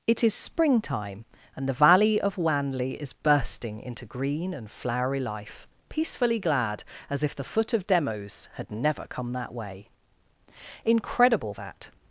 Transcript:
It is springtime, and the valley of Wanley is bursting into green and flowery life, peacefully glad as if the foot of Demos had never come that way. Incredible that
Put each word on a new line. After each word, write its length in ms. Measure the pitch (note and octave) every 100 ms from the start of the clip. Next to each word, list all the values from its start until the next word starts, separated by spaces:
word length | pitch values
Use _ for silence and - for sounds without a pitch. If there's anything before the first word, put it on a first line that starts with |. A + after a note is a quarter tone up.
| -
It 160 | A3+
is 100 | A#3
springtime, 920 | F3 - - D#4+ A#3+ - A#2+ G2+ G2 - - -
and 140 | - C3+
the 80 | B2+
valley 420 | D3+ F#3 G#3+ G#3+
of 200 | G3+ F#3+
Wanley 540 | D#3+ C#3+ C#3 C3 C3
is 200 | C3+ C#3+
bursting 680 | - D3+ D3 - - A#2 G#2+
into 240 | B2 A#2
green 480 | G#2+ B2 C#3 D3+ F#3
and 180 | D3+ G#2+
flowery 500 | - B2 B2 B2+ C#3
life, 480 | A#2+ G#2+ G#2+ - - _ _
peacefully 500 | - D#4+ - A#3+ A3+
glad 440 | F3+ C#3 A2 G#2+ - - -
as 160 | C#3+
if 120 | D3
the 80 | -
foot 280 | C3 A3 A3
of 140 | A3
Demos 640 | - F3+ C#3 G#2+ G2+ - -
had 160 | - -
never 340 | G#2+ D3 D3
come 280 | - - B2
that 200 | B2 A#2+
way. 320 | A#2 G#2 F#2+ G#2 _ _ _ _ _ _ - - -
Incredible 680 | - A#3 - - B3 G#3 A2
that 380 | G2+ G2 - - _ _